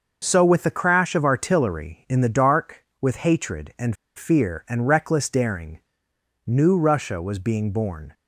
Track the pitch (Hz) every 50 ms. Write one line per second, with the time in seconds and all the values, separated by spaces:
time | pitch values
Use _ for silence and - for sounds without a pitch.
0 | _ _ _ _ - - - 185 180 175 175 170 - 165 - - - 180 175 180
1 | 180 - - 170 143 143 131 - - - 185 165 127 101 85 78 76 80 82 _
2 | _ _ 127 127 127 117 107 135 131 135 147 165 - - - _ _ _ _ _
3 | - 131 123 - - 170 165 165 - - 95 76 76 - _ - 120 120 107 _
4 | _ _ _ - - - 165 151 117 90 85 78 _ - 120 120 120 131 151 156
5 | - - 160 147 - - - 127 123 113 101 85 82 80 80 - _ _ _ _
6 | _ _ _ _ _ _ _ _ _ 113 117 135 151 175 190 180 156 156 151 139
7 | - - 101 85 85 98 104 95 92 117 113 107 107 104 98 113 110 101 85 78
8 | 78 80 - _ _